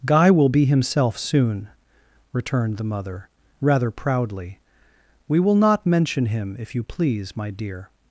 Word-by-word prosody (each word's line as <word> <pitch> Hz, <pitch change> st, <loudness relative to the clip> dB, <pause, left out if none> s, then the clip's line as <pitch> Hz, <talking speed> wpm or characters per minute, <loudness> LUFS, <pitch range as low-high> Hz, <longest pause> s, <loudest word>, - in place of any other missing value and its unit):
"Guy 155 Hz, +7 st, +6 dB
will 150 Hz, -7 st, +5 dB
be 145 Hz, +2 st, +4 dB
himself 130 Hz, -3 st, +1 dB
soon," 110 Hz, -8 st, -1 dB, 0.6 s
returned 120 Hz, -3 st, -2 dB
the 110 Hz, -, -7 dB
mother, 100 Hz, -3 st, -8 dB, 0.3 s
rather 135 Hz, -4 st, +2 dB
proudly. 105 Hz, -7 st, -5 dB, 0.7 s
"We 155 Hz, +3 st, +2 dB
will 205 Hz, +3 st, +3 dB
not 210 Hz, 0 st, +4 dB
mention 165 Hz, -7 st, +1 dB
him, 105 Hz, -3 st, -5 dB
if 110 Hz, -2 st, -12 dB
you 120 Hz, -, -4 dB
please, 110 Hz, -, -4 dB
my 105 Hz, -1 st, -6 dB
dear." 100 Hz, -2 st, -11 dB
125 Hz, 150 wpm, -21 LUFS, 105-145 Hz, 0.7 s, Guy